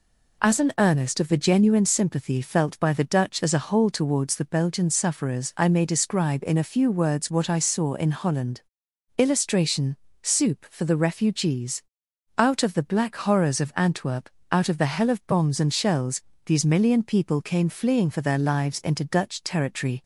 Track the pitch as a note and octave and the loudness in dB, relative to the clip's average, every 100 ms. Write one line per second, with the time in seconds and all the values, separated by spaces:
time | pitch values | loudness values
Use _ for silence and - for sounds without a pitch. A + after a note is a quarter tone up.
0 | _ _ _ _ G#3+ A3 C#4+ - G3+ D3 | _ _ _ _ 2 2 0 2 2 2
1 | C3 - D#3+ D#3+ F#3 F#3 G#3+ G#3+ G3 - | 0 -2 0 0 2 4 4 4 2 0
2 | F#3+ C#3+ - B2+ B2 E3+ D3+ - D#3+ D3 | 0 -2 -4 -4 0 0 0 0 0 0
3 | C#3+ F#3+ F#3+ - E3+ D#3 - G#3+ A3 - | 2 2 0 -2 0 -2 0 0 0 0
4 | D3 C#3+ C#3 - D3+ D#3+ E3+ E3 F3 - | -2 0 -2 -4 -2 -2 -2 -2 -2 0
5 | F3+ - C3+ B2 C3+ - F3 F3 E3 D#3+ | -2 -2 -4 -4 -6 -2 2 2 0 -2
6 | - G3 D#3+ C#3 - D#3+ D#3 B3+ C4 F3+ | -2 -2 0 -2 0 -2 0 0 0 2
7 | D#3+ D3 - E3 E3 E3 - - D3+ C3 | 0 0 -2 -2 0 -2 -2 -2 -2 0
8 | D#3 D3 F#3+ C#3+ B2 A#2+ _ _ _ _ | -2 0 -2 -2 -4 -8 _ _ _ _
9 | _ - C4 C#4 - G3 D#3 - C3+ C#3 | _ 0 0 0 0 0 0 0 -4 -6
10 | - _ - - C#4 C#3+ - - D#3+ D#3 | -16 _ -4 0 0 -2 -10 -6 0 2
11 | E3 - G#3+ G3 F3 B2+ B2 - _ _ | 0 0 -2 0 -2 -2 -6 -10 _ _
12 | _ _ _ - B3 C4+ A3+ F3 D3+ G3+ | _ _ _ 0 0 2 0 -2 0 -2
13 | A3+ - - G3+ D#3+ C3+ D3 - F3+ D#3+ | -2 -4 0 2 2 0 -4 0 0 0
14 | C#3 B2+ - _ _ F3+ F3+ D#3 D3 D#3 | -4 -6 -8 _ _ 0 0 0 -2 0
15 | A#3 A#3 - F#3 D3+ C#3 D3+ - A3 D3+ | 0 -2 0 0 2 0 0 0 0 0
16 | B2+ B2+ - - - D#3 D3+ E3 A3+ A#3+ | -2 -6 -12 -20 -2 0 2 2 4 2
17 | G#3+ G#3 E3 D3 - F3 F3 - A#3 B3+ | 2 0 0 -4 -2 0 0 -2 0 0
18 | E3+ D#3+ C#3+ C#3 C#3+ C#3+ C#3+ - - D3+ | 0 -2 -2 0 0 0 -2 -4 -4 -4
19 | D3 F3+ F#3 - - E3+ C3+ - C3+ B2+ | 0 -2 -2 -10 -6 -2 -2 -4 -6 -4